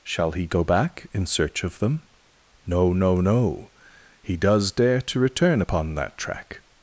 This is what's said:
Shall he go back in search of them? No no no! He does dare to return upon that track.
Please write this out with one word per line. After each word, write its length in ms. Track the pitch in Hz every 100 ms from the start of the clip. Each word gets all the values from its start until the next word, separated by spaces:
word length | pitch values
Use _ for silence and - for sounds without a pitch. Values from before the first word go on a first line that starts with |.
Shall 280 | - - 82
he 160 | 82 85
go 160 | 90
back 440 | 82 87 165 - -
in 120 | 101
search 380 | 87 - 73 -
of 160 | 92 -
them? 240 | 107 156 _ _ _ _ _ _
No 280 | - 87 90
no 280 | 90 95 90
no! 500 | 92 117 110 58 - _ - - - _
He 160 | - 85
does 340 | 98 104 98
dare 300 | - 123 127
to 180 | - 131
return 420 | 131 - 175 135
upon 360 | 90 85 80
that 220 | 73 60 -
track. 440 | - - - - _ _